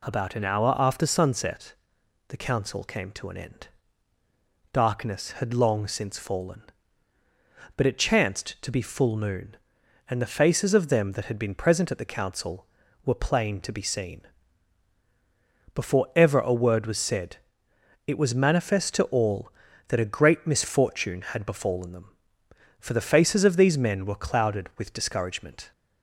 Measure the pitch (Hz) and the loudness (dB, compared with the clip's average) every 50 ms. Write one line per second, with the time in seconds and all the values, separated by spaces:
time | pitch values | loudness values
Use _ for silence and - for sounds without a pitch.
0 | - - 104 110 95 92 - 113 104 98 101 104 110 123 - - 135 131 - - | -8 -4 -4 -4 -4 -4 -4 -4 -2 0 0 2 2 2 2 2 2 0 2 0
1 | 165 - - - 170 139 120 - - 87 - - - - - _ _ _ _ _ | -2 0 2 2 2 2 2 -2 -4 -6 -6 -8 -18 -20 -20 _ _ _ _ _
2 | _ _ _ _ _ _ - - - - 127 110 98 - - 98 98 - - 104 | _ _ _ _ _ _ -14 -10 -4 -2 -2 -2 -4 -6 -8 -10 -10 -8 -10 -10
3 | 92 95 101 - - 92 90 92 85 - - - - - _ _ _ _ _ _ | -10 -10 -12 -12 -12 -12 -10 -12 -14 -14 -18 -20 -20 -20 _ _ _ _ _ _
4 | _ _ _ _ _ _ _ _ _ _ _ _ _ _ - 131 117 110 104 - | _ _ _ _ _ _ _ _ _ _ _ _ _ _ 0 2 2 2 0 -2
5 | - 113 98 - - - - - 131 117 120 120 120 113 107 107 104 101 - - | -6 -8 -8 -8 -10 -14 -8 -8 -6 -2 2 2 4 4 2 0 -2 -6 -6 -6
6 | 107 98 - - - - 98 92 92 92 95 107 - - _ _ _ _ _ _ | -8 -8 -10 -12 -8 -6 -6 -6 -6 -8 -12 -16 -20 -20 _ _ _ _ _ _
7 | _ _ _ _ _ _ _ _ _ _ _ - - - _ - 135 135 - - | _ _ _ _ _ _ _ _ _ _ _ -20 -20 -14 _ 0 0 0 2 0
8 | - - 220 220 156 95 95 - - - - _ - - 117 131 110 - - - | 0 2 4 4 4 2 -2 -6 -10 -12 -14 _ -10 -4 -4 -4 -4 -4 -2 0
9 | 139 120 110 107 104 101 95 92 92 101 - - _ _ _ _ _ _ _ _ | 0 0 0 -2 -4 -4 -4 -6 -10 -14 -20 -20 _ _ _ _ _ _ _ _
10 | _ - 127 123 120 - - - 147 170 170 - - 196 196 208 170 139 143 113 | _ -6 -4 -4 -4 -4 2 4 4 4 4 2 2 4 4 2 4 4 2 2
11 | 101 98 95 - - - 113 104 113 101 98 - - 165 170 165 180 - 135 - | 2 0 -4 -6 -6 -6 -6 -6 -6 -6 -6 0 2 2 4 4 2 -2 -4 -8
12 | - - - - 101 92 - - - 87 87 98 _ _ _ _ _ _ _ _ | -8 -8 -6 -6 -6 -6 -6 -8 -8 -8 -10 -10 _ _ _ _ _ _ _ _
13 | _ - 120 - - - 139 127 110 104 104 95 - - 104 107 95 - - 107 | _ -2 -2 0 0 0 0 0 0 0 -4 -6 -8 -8 -8 -6 -6 -6 -6 -6
14 | 95 87 85 - _ _ _ _ _ _ _ _ _ _ _ _ _ _ _ _ | -8 -8 -12 -16 _ _ _ _ _ _ _ _ _ _ _ _ _ _ _ _
15 | _ _ _ _ _ _ _ _ _ _ _ _ _ - _ - 143 - - 135 | _ _ _ _ _ _ _ _ _ _ _ _ _ -8 _ -8 -2 2 2 2
16 | - - - 165 165 151 143 131 - - 123 120 120 120 113 110 107 110 107 - | 2 2 6 6 6 8 6 2 2 2 2 4 4 4 4 2 0 -4 -6 -4
17 | - - 117 98 87 87 - - _ _ _ _ _ _ _ _ _ _ _ _ | -4 -2 -4 -4 -4 -8 -14 -20 _ _ _ _ _ _ _ _ _ _ _ _
18 | _ - 139 127 151 123 117 127 135 143 165 175 - - 202 196 - - - - | _ -6 -2 0 0 0 2 2 2 4 2 2 2 2 0 0 0 -2 0 0
19 | 190 - 131 127 113 107 101 98 - - _ _ - _ - _ _ - 123 117 | 0 2 2 2 2 2 0 -2 -6 -12 _ _ -20 _ -20 _ _ -2 0 0
20 | 113 104 - - 151 151 165 - - 165 147 - - - - 143 131 - - - | 0 -2 2 6 6 6 6 4 0 -2 0 0 -2 0 2 2 2 2 2 -6
21 | - 101 87 92 - - - 117 101 - 104 - - 101 90 90 92 87 90 87 | -6 -6 -6 -8 -10 -8 -8 -6 -6 -6 -8 -4 -2 -2 -2 -2 -6 -10 -14 -16
22 | 87 - _ _ _ _ _ _ _ _ _ _ - _ _ _ - - 120 113 | -18 -20 _ _ _ _ _ _ _ _ _ _ -20 _ _ _ -8 -2 -2 -2
23 | - - - 156 170 - - 208 190 208 175 175 190 190 160 139 123 110 101 95 | 2 4 6 6 6 6 4 4 4 4 6 6 6 6 6 2 0 0 0 -2
24 | 95 101 104 - - - - 120 110 107 101 101 90 - _ - 104 - _ - | -4 -6 -6 -6 -4 -2 0 2 2 2 0 -4 -8 -10 _ -10 -10 -10 _ -6
25 | - - - 101 90 92 - - - 80 - - - - _ _ _ _ _ _ | -6 -4 -4 -4 -4 -4 -8 -10 -12 -14 -16 -18 -20 -20 _ _ _ _ _ _